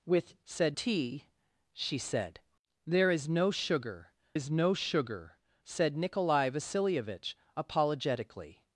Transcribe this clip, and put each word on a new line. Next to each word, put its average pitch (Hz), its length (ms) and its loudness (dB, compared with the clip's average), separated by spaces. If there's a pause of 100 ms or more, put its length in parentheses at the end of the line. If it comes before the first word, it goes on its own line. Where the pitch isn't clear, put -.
With 170 300 0 (100)
said 151 320 0
tea," 147 580 -2 (460)
she - 240 -6
said." 104 420 -4 (460)
There 185 260 4
is 151 180 0
no 170 220 4
sugar 117 600 -4 (200)
is 143 180 -4
no 165 220 4
sugar," 113 640 -2 (260)
said 151 320 0
Nikolai 160 520 2
Vasilievich 147 880 -2 (220)
apologetically. 135 1080 -2 (100)